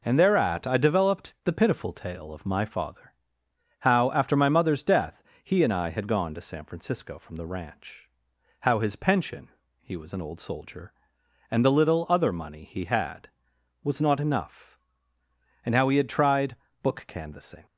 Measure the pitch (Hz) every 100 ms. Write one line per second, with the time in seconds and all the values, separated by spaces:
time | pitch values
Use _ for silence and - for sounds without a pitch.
0 | 117 135 190 208 98 85 127 131 151 180
1 | 190 196 - _ - 170 220 - 101 -
2 | 90 90 78 76 98 95 107 - 78 -
3 | - _ _ _ _ _ _ _ 127 120
4 | 127 151 - 143 143 160 165 143 - 175
5 | 90 - _ _ - 185 139 92 85 87
6 | 104 107 85 82 - 85 76 85 - -
7 | - 73 - 80 82 90 76 - - -
8 | _ _ _ _ _ _ - 113 110 -
9 | - 196 - - - _ _ _ _ 90
10 | 78 95 78 - - 76 - - 90 _
11 | _ _ _ _ _ 120 127 139 156 165
12 | 165 175 147 87 76 76 78 - 87 113
13 | 76 - - _ _ _ _ _ 143 135
14 | 156 139 151 135 76 - - _ _ _
15 | _ _ _ _ _ _ 123 120 131 139
16 | 131 - 143 139 135 127 _ _ 135 -
17 | - 87 78 73 - 71 -